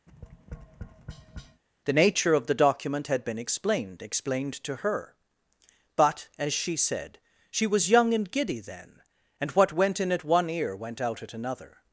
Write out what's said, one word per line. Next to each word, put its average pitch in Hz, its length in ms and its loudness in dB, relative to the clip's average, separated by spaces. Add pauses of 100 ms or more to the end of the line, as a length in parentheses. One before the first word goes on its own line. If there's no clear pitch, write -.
(1900)
The 139 80 2
nature 170 400 6
of 139 140 2
the 143 60 0
document 143 540 2
had 131 160 0
been 113 140 -4
explained 117 640 -4
explained 131 520 -4 (100)
to 135 140 -8
her. 165 380 -6 (840)
"But," - 320 2 (100)
as 151 140 -2
she 170 240 -4
said, - 420 -4 (320)
"she 220 160 0
was 185 220 2
young 233 240 6
and 214 180 -2
giddy 196 300 -4
then, - 400 -16 (400)
and - 100 -4
what 190 220 4
went 190 260 2
in 180 140 0
at 170 100 -2
one 165 260 2
ear 135 280 -4
went 113 240 -8
out 117 200 -4
at 110 120 -14
another." 123 460 -10 (120)